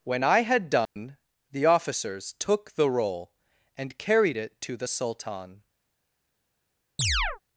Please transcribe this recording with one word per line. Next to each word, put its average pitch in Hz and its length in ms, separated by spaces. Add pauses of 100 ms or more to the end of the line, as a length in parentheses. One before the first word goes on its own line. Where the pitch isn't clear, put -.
When 127 220
I 196 200
had 220 260
done, 120 480 (340)
the 139 140
officers 123 760
took 208 320
the 147 180
roll, 98 440 (420)
and 135 220
carried 202 400
it 110 240
to 123 160
the 120 100
sultan. 101 800 (1900)